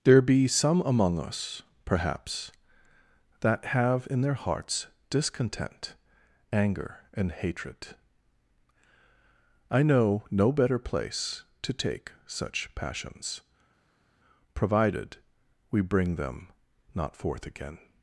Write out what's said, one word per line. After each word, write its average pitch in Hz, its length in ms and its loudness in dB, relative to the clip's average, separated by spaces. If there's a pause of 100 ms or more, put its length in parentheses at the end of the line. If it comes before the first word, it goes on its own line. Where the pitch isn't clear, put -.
There 135 180 10
be 131 260 4
some 160 340 2
among 101 380 2
us, - 420 -10 (240)
perhaps, - 640 -4 (920)
that 113 240 0
have 127 440 0
in 127 120 0
their 139 120 0
hearts - 540 -4 (240)
discontent, - 840 -4 (560)
anger, 104 460 0 (160)
and 92 180 -2
hatred. - 640 -8 (1700)
I 127 140 4
know 117 480 4
no 101 200 6
better 131 280 2
place - 640 -6 (180)
to - 100 -6
take - 420 -6 (120)
such - 480 -8
passions, - 680 -10 (1120)
provided 104 640 0 (520)
we 104 120 2
bring 90 320 0
them 69 340 -8 (460)
not 80 200 -6
forth - 300 -8
again." 73 340 -14 (240)